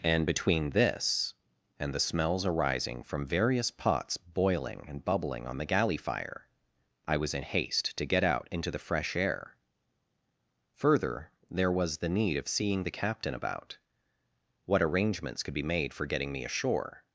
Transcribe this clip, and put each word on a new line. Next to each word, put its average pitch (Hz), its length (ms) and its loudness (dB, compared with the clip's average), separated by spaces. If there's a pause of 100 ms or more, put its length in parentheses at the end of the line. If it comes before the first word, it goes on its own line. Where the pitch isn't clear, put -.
And 82 240 4
between 80 440 2
this - 640 2 (440)
and 71 160 -2
the 71 60 -2
smells 85 460 0
arising 65 580 0
from 71 220 -4
various 113 440 2
pots - 480 0
boiling 78 720 0
and 71 160 -8
bubbling 76 420 -2
on 64 120 -6
the 76 80 -4
galley 95 320 2
fire, - 500 -6 (600)
I 78 100 2
was 76 160 0
in 71 100 -4
haste - 540 -2
to 78 80 -2
get 90 180 2
out 80 280 0
into 82 200 -4
the 71 80 -6
fresh - 380 -4
air. 73 400 -2 (1160)
Further, 78 560 2 (180)
there 92 220 2
was 87 280 0
the 85 100 -2
need 92 280 2
of 69 120 -4
seeing 101 340 0
the 87 80 -4
captain 101 420 -4
about 50 460 -8 (880)
what 90 160 4
arrangements 85 600 0
could 71 120 -6
be 71 100 -2
made 78 300 0
for 76 120 -4
getting 69 260 -2
me 65 120 -6
ashore. - 600 -4 (100)